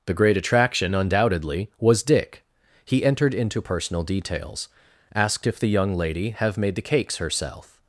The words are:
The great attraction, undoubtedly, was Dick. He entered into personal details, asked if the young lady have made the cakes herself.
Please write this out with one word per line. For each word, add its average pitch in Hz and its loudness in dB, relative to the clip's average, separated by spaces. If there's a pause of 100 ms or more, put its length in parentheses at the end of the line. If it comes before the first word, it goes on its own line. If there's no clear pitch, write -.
The 95 -4
great 104 4
attraction, 98 2
undoubtedly, 95 0
was 113 4
Dick. - 0 (400)
He - 0
entered 139 2
into 110 -2
personal 85 -4
details, 87 -4 (460)
asked 107 0
if 117 -2
the 113 0
young 98 2
lady 87 -2
have 110 -2
made 101 0
the 104 -4
cakes - -2
herself. - -8 (100)